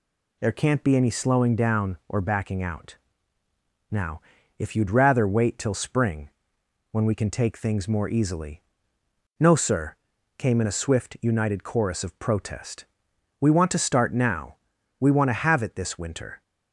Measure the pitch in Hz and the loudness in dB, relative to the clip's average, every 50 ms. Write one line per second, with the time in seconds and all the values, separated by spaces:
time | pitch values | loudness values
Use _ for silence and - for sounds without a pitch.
0 | _ _ _ _ _ _ _ _ - 113 - - - 151 147 139 _ 139 135 131 | _ _ _ _ _ _ _ _ -2 -2 0 2 0 0 0 2 _ 2 4 4
1 | 127 120 - - - 131 127 127 123 120 117 107 117 113 113 107 101 95 90 - | 4 2 0 -2 0 2 2 4 4 2 2 2 2 0 2 0 0 -2 -6 -8
2 | _ _ - 104 92 101 104 98 95 - 98 95 92 90 80 - - - - _ | _ _ -4 -4 -2 0 -2 -2 -2 -4 -6 -4 -4 -6 -8 -10 -14 -20 -20 _
3 | _ _ _ _ _ _ _ _ _ _ _ _ _ _ _ _ _ _ 107 104 | _ _ _ _ _ _ _ _ _ _ _ _ _ _ _ _ _ _ -4 -4
4 | 92 80 80 80 _ _ _ _ _ _ _ _ 113 - - 110 107 90 98 127 | -4 -4 -6 -10 _ _ _ _ _ _ _ _ -8 -4 -2 -2 -2 2 4 4
5 | 135 139 135 120 107 98 98 113 120 117 - - - 113 95 - - - - 127 | 4 6 4 4 2 2 2 2 0 0 -2 -4 -6 -6 -4 -6 -8 -4 -2 -2
6 | 127 101 80 76 76 73 _ _ _ _ _ _ _ _ _ _ _ _ - 110 | 0 0 -2 -6 -12 -16 _ _ _ _ _ _ _ _ _ _ _ _ -2 0
7 | 110 110 110 - 110 101 - - 120 110 - - - 110 107 104 92 107 110 104 | 0 0 0 0 -2 -4 0 -2 -2 -2 -2 -4 -4 -4 -4 -4 -2 -2 -2 -2
8 | 104 - 95 117 107 87 90 80 78 73 76 - _ _ _ _ _ _ _ _ | -2 -2 -2 -2 -2 -2 -4 -8 -8 -10 -12 -16 _ _ _ _ _ _ _ _
9 | _ _ _ _ _ _ _ _ 151 170 170 - - - 110 85 78 76 - _ | _ _ _ _ _ _ _ _ 4 6 6 4 2 0 -2 -2 -2 -8 -14 _
10 | _ _ _ _ _ _ _ - - 131 120 117 110 104 - - - - 135 120 | _ _ _ _ _ _ _ -4 0 0 2 2 0 0 -2 -4 0 2 2 0
11 | - - - - - 117 113 113 110 107 101 92 _ - - 120 107 92 85 - | 0 -4 -12 -4 -2 0 0 0 0 -2 -2 -4 _ -4 -2 0 0 0 -2 -4
12 | - 90 _ _ - - 110 95 _ - - - - - - - - _ _ _ | -8 -10 _ _ -2 0 0 0 _ -6 -12 -12 -12 -16 -18 -18 -20 _ _ _
13 | _ _ _ _ _ _ _ _ 139 147 151 170 180 175 - 170 - - - 127 | _ _ _ _ _ _ _ _ 2 4 4 4 4 2 0 -2 -2 2 2 2
14 | 120 - - 120 127 120 92 78 67 - - _ _ _ _ _ _ _ _ _ | 2 2 0 0 0 0 0 -4 -8 -12 -18 _ _ _ _ _ _ _ _ _
15 | 127 139 139 143 139 131 117 - - 160 160 131 113 98 _ - 92 - - - | 2 2 4 4 2 2 0 0 0 0 2 2 0 -4 _ -8 -8 -8 -8 -8
16 | 85 82 82 - - 52 - - _ _ _ _ _ _ | -10 -10 -10 -12 -14 -14 -16 -18 _ _ _ _ _ _